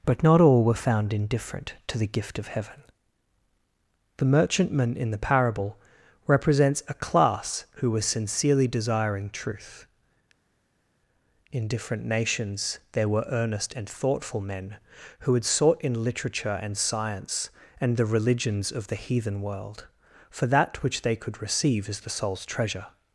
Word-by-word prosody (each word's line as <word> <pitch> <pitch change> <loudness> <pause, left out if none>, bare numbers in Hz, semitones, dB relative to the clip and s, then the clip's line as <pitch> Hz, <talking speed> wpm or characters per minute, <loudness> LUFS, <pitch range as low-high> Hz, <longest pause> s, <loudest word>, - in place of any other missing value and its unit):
But 125 +5 +1
not 160 +2 +9
all 130 -8 +9
were 115 +1 +4
found 110 -1 0
indifferent 105 +1 -4
to - - -4
the 110 -2 0
gift 105 -1 -5
of - - -9
heaven. - - -8 1.3
The - - 0
merchantman 140 -3 +3
in 120 -3 -3
the 105 - -3
parable 110 -4 +1 0.5
represents 140 0 +4
a - - -6
class - - +1
who 125 - -1
was 110 -1 0
sincerely 125 +6 +2
desiring 110 -4 -1
truth. - - -10 1.7
In 125 -6 -4
different 115 -1 -5
nations 110 -2 -1
there 110 -1 +1
were 110 +2 0
earnest 115 -5 -2
and 105 -1 -9
thoughtful 130 -4 -3
men 100 +1 -9 0.4
who 125 - +2
had 120 -2 +1
sought 155 +2 +4
in 120 -7 -2
literature 105 -4 -3
and 105 -1 -7
science 110 -1 -2 0.3
and 120 -2 +1
the 120 - +3
religions 110 -2 0
of 115 -5 -7
the 115 - -5
heathen 110 -2 -3
world 100 0 -9 0.4
for - - -2
that - - +3
which - - -1
they 115 -2 0
could 105 - -10
receive 110 0 +1
as 105 0 -6
the - - -11
soul's 95 -3 -4
treasure. 110 -4 -3
110 Hz, 150 wpm, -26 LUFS, 105-125 Hz, 1.7 s, not